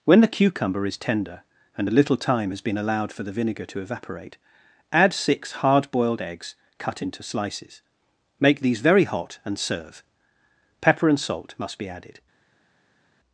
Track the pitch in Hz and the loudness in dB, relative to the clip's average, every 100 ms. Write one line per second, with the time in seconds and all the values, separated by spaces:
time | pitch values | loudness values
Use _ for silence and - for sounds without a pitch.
0 | - 190 220 - 196 - 101 98 98 - | 8 8 8 4 2 2 -4 -2 -6 -4
1 | - 107 90 90 _ _ _ - 98 117 | -2 -2 -2 -10 _ _ _ -4 2 4
2 | 143 127 - 120 101 98 117 101 107 107 | 4 0 0 -2 -2 -6 -4 -4 -2 -2
3 | 104 - 104 101 113 104 92 98 95 120 | -4 -8 -8 -4 -4 -6 -10 -10 -10 -10
4 | - 87 90 - _ _ _ _ _ 160 | -10 -12 -14 -20 _ _ _ _ _ 2
5 | 190 - - 139 - - 135 139 135 123 | 2 2 -2 -2 -4 -2 2 2 2 -2
6 | 117 117 85 85 - - _ _ - - | 0 -2 -6 -10 -14 -20 _ _ -8 -6
7 | 95 - - 120 104 - - - _ _ | -10 -10 -8 -6 -6 -8 -16 -20 _ _
8 | _ _ _ _ 139 143 127 113 139 196 | _ _ _ _ 2 4 0 2 4 4
9 | 156 90 85 - 107 101 - 90 80 - | 2 -2 -8 -12 -8 -6 -4 -6 -8 -20
10 | _ _ _ _ _ _ _ _ 160 151 | _ _ _ _ _ _ _ _ 0 2
11 | 160 143 - 82 - - 98 - 95 90 | 2 2 -2 -8 -8 -12 -12 -10 -12 -12
12 | - - _ _ _ _ _ _ _ _ | -18 -20 _ _ _ _ _ _ _ _
13 | _ _ _ | _ _ _